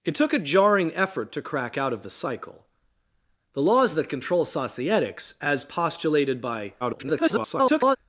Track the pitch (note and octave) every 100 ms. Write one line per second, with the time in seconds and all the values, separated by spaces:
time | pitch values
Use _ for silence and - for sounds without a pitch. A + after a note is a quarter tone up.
0 | - - D4 C#4+ C#3+ F#3 G3+ G3+ E3 E3+
1 | F#3+ - G#2 - - C#3+ A#2+ C#3+ C3+ A2+
2 | G2+ - D3+ A#2 - - _ _ _ _
3 | _ _ _ _ _ C3+ D#3 B3 B3 D#3
4 | - C#3 - F3+ D3+ D3+ B2 B2 C#3 G#3+
5 | A2+ - - - D3 C#3+ - - E3+ -
6 | D#3+ D3+ C3+ C3 B2 A2+ G2+ - B2 A2+
7 | C#3 D#3+ D#4+ A3 - - B4+ D4+ C4 C4